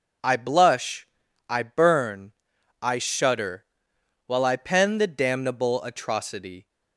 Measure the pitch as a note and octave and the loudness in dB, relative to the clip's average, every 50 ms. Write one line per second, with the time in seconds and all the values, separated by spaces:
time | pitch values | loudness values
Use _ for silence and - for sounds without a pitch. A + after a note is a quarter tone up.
0 | _ _ _ _ - C3 B2+ A#2+ A#2 C3+ C#3 F3 F3+ E3+ C3+ A#2+ - - - - | _ _ _ _ 0 0 0 0 -2 0 6 6 6 6 6 2 -2 -10 -12 -14
1 | - _ _ _ _ _ _ _ _ - A#2 A#2+ A#2 A#2 _ - E3 F3 E3 D3 | -16 _ _ _ _ _ _ _ _ -6 -6 -6 -6 -4 _ 4 4 6 4 4
2 | B2 A2 G2+ G2 G2 G#2 _ _ _ _ _ _ _ _ _ _ - B2 B2+ A#2+ | 0 -4 -8 -12 -16 -20 _ _ _ _ _ _ _ _ _ _ -4 -4 -2 -2
3 | - - - - D3 C3+ B2 A2+ G#2 F#2 F2+ G2 _ _ _ _ _ _ _ _ | -4 -6 -2 0 0 0 0 0 -4 -8 -8 -12 _ _ _ _ _ _ _ _
4 | _ _ _ _ _ - B2 B2+ C3 B2+ C3 B2+ _ - F#3 F#3 G3 G3+ G#3+ G#3+ | _ _ _ _ _ -4 -2 0 0 0 -2 -2 _ 0 2 2 2 2 0 -2
5 | G#3+ F#3+ D3 - C3+ B2+ B2+ C3 C3 C3 B2+ A#2 B2 A#2+ A#2+ B2+ - A#2+ A#2+ - | -2 -4 -2 -2 0 0 0 -2 -4 -6 -4 -2 -2 -2 -2 -2 -6 -10 -14 -10
6 | - - A2 G#2 - - - G2+ F2+ F#2+ F2+ F2+ _ _ _ _ _ _ _ | -6 -4 -4 -4 -4 -6 -12 -12 -12 -14 -16 -16 _ _ _ _ _ _ _